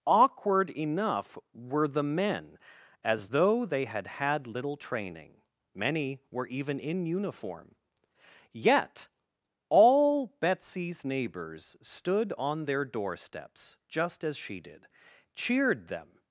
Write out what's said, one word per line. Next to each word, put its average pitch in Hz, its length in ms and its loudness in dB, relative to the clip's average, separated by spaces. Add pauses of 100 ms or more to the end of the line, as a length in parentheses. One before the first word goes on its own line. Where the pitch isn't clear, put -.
Awkward 196 640 4
enough 151 680 -2 (160)
were 127 340 -2
the 147 160 0
men, 147 540 -2 (460)
as 110 280 0
though 208 360 2
they 139 180 -2
had 104 240 -6
had 143 400 -2
little 131 280 -6
training; 87 680 -8 (320)
many 135 460 -2 (100)
were 123 180 -4
even 135 320 -4
in 165 260 -4
uniform; 151 720 -6 (760)
yet 143 560 2 (600)
all 269 600 6 (120)
Betsy's 175 640 -2
neighbors 90 760 -4
stood 202 560 -2
on 151 280 -2
their 139 200 0
doorsteps, 98 920 -8 (120)
just 170 340 -4
as 151 140 -4
she 92 240 -10
did, 78 260 -20 (460)
cheered 233 560 0
them. 82 420 -10